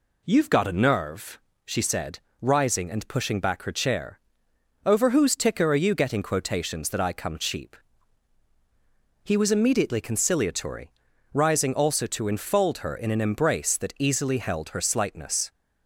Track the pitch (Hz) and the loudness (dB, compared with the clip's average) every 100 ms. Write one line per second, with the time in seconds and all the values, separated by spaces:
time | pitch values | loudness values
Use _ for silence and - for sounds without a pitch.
0 | _ _ - 254 302 120 98 90 131 113 | _ _ 2 2 4 2 2 2 4 4
1 | 76 85 - - _ _ - - - 98 | -2 -12 -16 -20 _ _ -6 -4 -2 -2
2 | 73 - _ _ 117 143 131 - 87 107 | -4 -12 _ _ 2 2 2 -2 -4 -6
3 | - 135 - 104 95 90 - - 135 101 | -4 -4 -2 0 0 -2 -6 -2 -2 -2
4 | 65 - _ _ _ _ _ _ - 208 | -4 -16 _ _ _ _ _ _ 2 4
5 | 247 262 277 - 233 - 160 143 190 175 | 6 4 4 4 0 2 2 4 2 2
6 | 135 107 - 95 - 92 80 82 78 98 | 0 -2 0 -2 -2 -4 -4 -6 -4 -2
7 | 92 - 87 78 - 80 64 - _ _ | -2 -2 -8 -6 -6 -6 -10 -20 _ _
8 | _ _ _ _ _ _ _ _ _ _ | _ _ _ _ _ _ _ _ _ _
9 | _ _ - 208 208 208 233 240 151 113 | _ _ 0 2 4 4 4 2 2 -2
10 | - 110 - 170 95 - 73 58 62 _ | -2 -2 0 0 0 -2 -8 -10 -14 _
11 | _ _ _ 135 156 156 135 131 151 - | _ _ _ 0 2 2 0 0 0 0
12 | 117 - 104 104 - 202 185 127 85 69 | -4 -4 -2 -2 0 2 2 -2 -6 -4
13 | 110 110 107 107 156 95 - - - - | -2 0 0 0 0 0 -2 -4 -4 -2
14 | 139 135 135 131 - 85 78 92 - 120 | -2 0 -2 -2 -2 -4 -4 -4 -2 0
15 | 101 82 71 - - _ _ _ | -2 -4 -6 -4 -4 _ _ _